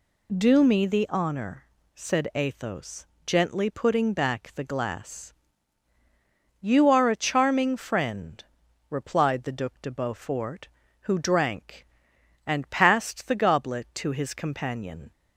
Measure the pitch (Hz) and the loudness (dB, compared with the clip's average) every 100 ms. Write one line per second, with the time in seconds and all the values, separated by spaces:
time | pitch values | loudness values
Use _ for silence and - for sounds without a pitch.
0 | _ _ _ 190 220 277 277 202 196 208 | _ _ _ 2 6 6 6 4 2 0
1 | 208 185 165 143 101 - _ _ _ - | 0 -2 -2 -4 -8 -10 _ _ _ -18
2 | - 165 151 - 143 - 117 92 - - | -2 -2 0 -4 -4 -6 -10 -10 -12 -18
3 | _ _ - 175 175 190 208 - 233 226 | _ _ 0 0 0 -2 -6 0 0 0
4 | 226 190 135 117 - - 135 135 113 90 | -2 0 -2 -2 -8 -10 -6 -4 -4 -6
5 | - - - _ _ _ _ _ _ _ | -12 -18 -20 _ _ _ _ _ _ _
6 | _ _ _ _ _ _ 190 262 294 262 | _ _ _ _ _ _ 2 6 6 6
7 | 254 220 - 262 269 262 262 254 - 208 | 4 0 0 2 2 2 0 -4 -2 -2
8 | 131 101 82 - _ _ _ _ _ 143 | 0 -6 -10 -16 _ _ _ _ _ -10
9 | - 175 143 127 135 131 131 _ 139 123 | -2 2 2 2 -6 -6 -6 _ -10 -6
10 | 120 113 - 131 113 170 - _ _ _ | -6 -6 -6 -4 -4 -8 -18 _ _ _
11 | - 190 165 180 139 98 - - _ _ | -4 -2 2 2 0 -4 -14 -20 _ _
12 | _ _ _ _ - 147 135 - 180 220 | _ _ _ _ -4 -4 -4 4 4 4
13 | - - - 233 208 151 127 123 117 - | -2 -14 -6 0 2 2 0 -8 -8 -8
14 | 156 135 143 - 160 139 135 120 95 82 | -6 -4 -6 -6 -8 -6 -6 -6 -10 -12
15 | 92 _ _ | -16 _ _